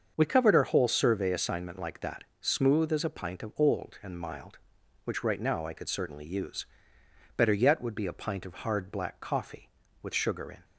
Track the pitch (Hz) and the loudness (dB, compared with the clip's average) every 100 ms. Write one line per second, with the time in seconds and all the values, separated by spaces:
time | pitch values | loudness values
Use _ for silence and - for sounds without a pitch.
0 | _ - 151 262 240 165 - 151 123 - | _ 0 4 6 6 6 6 4 4 4
1 | 131 107 95 90 - 87 90 90 85 - | 2 4 2 0 -2 -4 -4 -6 -8 -6
2 | 82 73 - _ - - 135 151 160 151 | -8 -10 -16 _ -6 2 4 4 2 0
3 | 156 - 85 90 107 - 151 101 - - | -2 -4 -8 -6 -10 2 4 4 -4 -12
4 | 101 87 82 73 98 - _ _ _ _ | -10 -6 -6 -8 -12 -20 _ _ _ _
5 | - 110 113 104 120 101 80 80 87 - | -8 -2 -2 -2 -2 -2 -4 -8 -8 -6
6 | 87 73 76 95 82 - - _ _ _ | -6 -6 -6 -4 -4 -8 -14 _ _ _
7 | _ - - - 113 104 127 156 120 107 | _ -20 -12 0 2 4 4 4 -2 -4
8 | 95 - - 98 92 - 117 104 92 101 | -6 -4 -6 -6 -8 -8 -2 -2 -2 -6
9 | 87 - - 135 - - - _ _ _ | -6 -6 -4 -4 -4 -16 -20 _ _ _
10 | 101 - - 87 76 80 _ | -6 -2 -2 -4 -8 -12 _